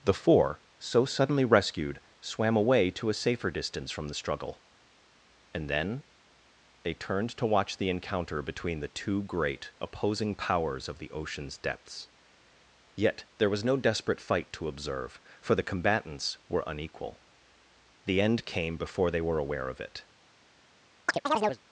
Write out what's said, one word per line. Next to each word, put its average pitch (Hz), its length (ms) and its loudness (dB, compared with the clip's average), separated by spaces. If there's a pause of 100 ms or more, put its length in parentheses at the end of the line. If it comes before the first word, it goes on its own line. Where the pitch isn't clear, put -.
The 98 100 4
four, 80 480 4 (180)
so - 260 2
suddenly 139 400 2
rescued, 95 540 4 (220)
swam 113 340 0
away 107 360 6
to - 180 -2
a 107 40 0
safer 117 380 0
distance 80 400 -6
from 76 160 -6
the 73 80 -8
struggle, - 440 -6 (960)
and 78 160 -6
then 87 320 0 (800)
they 85 140 -4
turned 104 420 -2
to - 80 0
watch 104 320 2
the 95 120 0
encounter 87 520 -2
between 82 380 -6
the 71 80 -6
two 101 340 -2
great 78 580 -2
opposing 104 540 -2
powers 82 560 -2
of 71 80 -10
the 76 140 -12
ocean's 76 440 -8
depths. - 540 -10 (840)
Yet - 300 2 (140)
there 104 100 6
was 104 160 0
no 127 100 4
desperate 113 460 0
fight - 320 -2
to 80 160 -6
observe, 69 500 -6 (220)
for 107 160 2
the 92 80 -2
combatants 90 720 -2 (100)
were 87 180 0
unequal. 78 540 -8 (840)
The 92 160 4
end 113 240 4
came 82 320 -4
before 85 340 0
they 82 100 0
were 82 180 0
aware 69 280 -2
of 65 140 -8
it. - 240 -12 (1700)